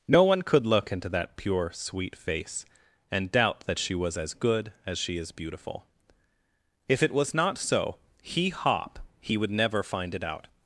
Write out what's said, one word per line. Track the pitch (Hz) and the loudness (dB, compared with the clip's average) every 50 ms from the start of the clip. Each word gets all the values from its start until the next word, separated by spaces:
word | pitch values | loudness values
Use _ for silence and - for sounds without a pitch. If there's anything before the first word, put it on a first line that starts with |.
| _ | _
No | - 156 170 190 | 6 8 8 8
one | 190 190 185 | 8 6 2
could | 175 - - 147 117 | 2 4 4 4 6
look | 110 113 104 - - | 6 4 4 2 0
into | 101 90 85 92 | -6 -6 -4 -2
that | 90 87 85 - _ | -2 -2 -2 -4 _
pure, | - - 101 95 90 87 85 - | -6 -2 0 0 0 0 -2 -6
sweet | - - - - 95 92 - - | -10 -10 -8 -6 -6 -6 -6 -8
face, | - - - 82 80 - - - - - _ _ _ _ _ _ _ _ _ | -8 -4 -4 -4 -4 -4 -8 -12 -12 -12 _ _ _ _ _ _ _ _ _
and | 101 98 95 95 | -2 -2 -2 2
doubt | - 123 117 104 - - - | 2 4 4 4 0 -4 -6
that | - 87 - | -6 -4 -4
she | - - 95 | -4 -4 -2
was | 87 87 87 82 | -2 -2 -2 -2
as | 90 80 80 - | -4 -6 -6 -6
good | _ - 117 113 110 104 107 - _ _ | _ 0 0 0 0 -2 -8 -14 _ _
as | 98 90 | -8 -6
she | - - - 87 | -6 -4 -4 -4
is | 85 82 - | -6 -6 -8
beautiful. | - - 82 80 - - - - - - _ _ _ _ _ _ _ _ _ _ _ _ _ _ _ _ _ _ _ _ _ | -10 -10 -10 -10 -10 -10 -12 -12 -12 -12 _ _ _ _ _ _ _ _ _ _ _ _ _ _ _ _ _ _ _ _ _
If | - 139 - | 0 2 4
it | 160 156 | 4 2
was | 127 143 135 - - | 2 0 0 0 0
not | 156 170 196 - | 0 0 0 -2
so, | - - - 127 104 90 - - _ _ _ _ _ | -4 -2 0 0 0 0 -2 -6 _ _ _ _ _
he | _ - - 170 175 190 | _ -4 -2 0 0 0
hop | 165 - - 143 113 87 - - _ - - - _ _ | -2 0 0 0 0 0 -2 -8 _ -16 -16 -16 _ _
he | - - 113 | -4 -2 0
would | 104 107 101 | 0 0 0
never | 104 107 113 110 110 104 101 | 2 0 0 2 2 -2 -2
find | - - 95 90 90 85 | -2 -4 -4 -4 -4 -6
it | 90 87 | -6 -6
out. | 80 78 - - - _ _ _ | -6 -8 -8 -12 -20 _ _ _